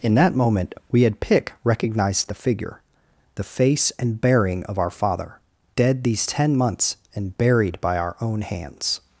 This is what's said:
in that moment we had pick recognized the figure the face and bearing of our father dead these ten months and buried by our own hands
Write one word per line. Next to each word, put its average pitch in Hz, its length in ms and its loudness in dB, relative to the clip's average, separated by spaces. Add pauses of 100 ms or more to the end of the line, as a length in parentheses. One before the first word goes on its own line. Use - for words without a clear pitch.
in 110 140 4
that 160 200 4
moment 113 380 0 (180)
we 123 120 6
had 110 160 2
pick - 340 0 (100)
recognized 110 640 0
the - 80 -8
figure - 460 -4 (540)
the 101 80 -6
face 135 560 0
and 117 200 -2
bearing 101 440 2
of 101 160 -6
our 87 100 0
father 90 500 -4 (360)
dead 127 280 2
these 113 220 0
ten 151 300 0
months - 420 0 (180)
and 98 220 -6
buried 117 440 2
by 90 180 0
our 85 200 -4
own 110 220 -4
hands - 600 -8 (180)